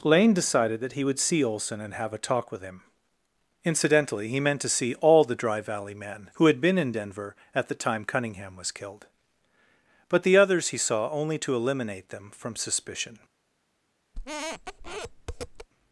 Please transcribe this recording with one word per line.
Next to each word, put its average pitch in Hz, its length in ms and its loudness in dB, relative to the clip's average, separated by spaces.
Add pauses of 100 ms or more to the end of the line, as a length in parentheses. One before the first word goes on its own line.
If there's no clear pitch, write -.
Lane 180 300 6
decided 113 480 2
that 127 120 -8
he 143 100 -4
would 135 160 0
see 160 240 2
Olson 110 360 -4
and 104 140 -10
have 110 200 -6
a 110 40 -10
talk - 340 -2
with 101 100 -10
him. 92 200 -16 (800)
Incidentally, 147 680 2
he 131 100 -2
meant 143 220 0
to 120 80 -4
see 127 260 -2
all 160 280 8
the 123 120 0
Dry 107 260 -2
Valley 104 320 -8
men 101 420 -14
who 165 120 6
had 147 120 4
been 180 200 2
in 131 140 -2
Denver 104 440 -8 (180)
at 127 140 0
the - 80 -6
time 110 300 -4
Cunningham 101 500 -6
was 90 160 -10
killed. 101 360 -14 (1000)
But 175 160 2
the 185 140 6
others 190 320 6
he 131 80 -6
saw 117 340 0
only 156 280 -2
to 139 160 -2
eliminate 117 540 -4
them 101 240 -16
from 117 220 -12
suspicion. - 640 -8 (2750)